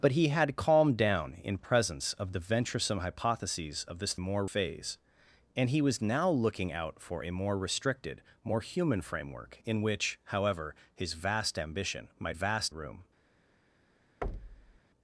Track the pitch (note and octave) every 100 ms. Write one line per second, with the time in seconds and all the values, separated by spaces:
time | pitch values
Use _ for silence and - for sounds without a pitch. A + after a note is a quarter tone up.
0 | D3 C#3 D#3 D#3 D3 - - D#3 D#3 A2
1 | G#2+ F#2+ C#2+ C#2+ A2 G2 - B2 G#2 C#2
2 | - - G2 F#2 E2 A2+ B2 A#2 - G2+
3 | F2+ - A#2+ A2+ G2+ - D#2 C#2+ - F2+
4 | G2 - F2+ G2+ G2 G#2 F2+ E2 - -
5 | _ _ - - _ - B2+ D3+ C#3 A#2
6 | G#2+ C3 F#3 C#3+ A2+ - F#2 E2 D#2+ -
7 | - E2+ E2+ F2+ G2+ G2 F#2 - C#3 B2+
8 | D#2+ C2 - _ G#2+ A2 - F3+ E3+ G2+
9 | - D#2+ C#2+ B1 A1+ - - A2 G#2+ G2+
10 | - - - G2+ G2+ F2 D#2 - - -
11 | F2 E2 F#2 G#2+ G#2+ - D#2 D#2+ F#2+ B1+
12 | A1+ _ E2 D#2+ G2 A2 F#2 D#2 D2 G#1+
13 | - _ _ _ _ _ _ _ _ _
14 | _ _ - - - - - _ _ _